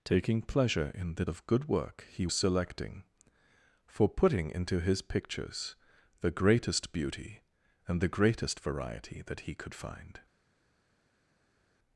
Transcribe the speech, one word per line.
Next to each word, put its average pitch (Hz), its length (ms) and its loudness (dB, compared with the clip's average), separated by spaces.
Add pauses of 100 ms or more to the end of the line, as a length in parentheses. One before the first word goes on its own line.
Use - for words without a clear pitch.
Taking 110 380 2
pleasure 110 540 0
in 85 200 -6
the 92 120 0
of - 200 -6
good 143 200 4
work, 90 460 -2
he 90 160 -2
selecting, 90 760 -2 (800)
for - 220 4
putting 98 420 2
into 90 300 0
his 95 200 2
pictures, - 760 -6 (460)
the 87 100 2
greatest 101 600 4
beauty 82 500 -6 (440)
and 87 140 0
the 90 80 2
greatest 101 500 2
variety 65 640 -6
that - 180 -10
he 78 140 -10
could - 220 -12
find. - 440 -14 (1800)